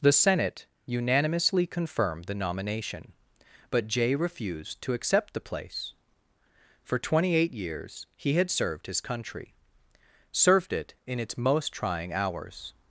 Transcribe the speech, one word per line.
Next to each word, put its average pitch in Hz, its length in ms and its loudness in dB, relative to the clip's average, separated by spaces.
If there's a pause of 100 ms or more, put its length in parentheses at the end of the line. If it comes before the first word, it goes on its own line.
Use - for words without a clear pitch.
The 143 80 8
Senate 147 540 4 (220)
unanimously 151 800 2
confirmed 95 580 -2
the 101 80 -6
nomination, 95 800 -4 (560)
but 120 160 0
Jay 120 300 2
refused 104 640 -6
to 127 120 -2
accept - 420 0
the - 120 -6
place. - 460 -8 (880)
For - 160 -4
twenty 170 380 0
eight 165 180 2
years 82 540 -8 (100)
he 143 160 0
had 180 160 2
served 85 380 -2
his 95 120 -4
country - 540 -8 (800)
served 185 380 4
it 82 240 -4 (100)
in 127 140 -4
its 113 180 -6
most 135 360 2
trying 87 400 -2
hours. 90 600 -4 (160)